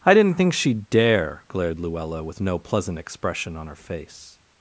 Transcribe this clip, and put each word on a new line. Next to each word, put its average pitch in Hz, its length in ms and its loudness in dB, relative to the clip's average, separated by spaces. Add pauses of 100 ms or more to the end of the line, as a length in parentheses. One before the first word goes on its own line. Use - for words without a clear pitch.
"I 185 100 6
didn't 202 220 6
think 180 180 2
she'd 110 360 -2
dare!" 110 580 2
glared 85 320 -4
Luella 80 440 -6
with 80 160 -10
no 92 200 -2
pleasant 90 400 -4
expression 85 580 -8
on 80 100 -12
her 76 80 -14
face. - 640 -14 (220)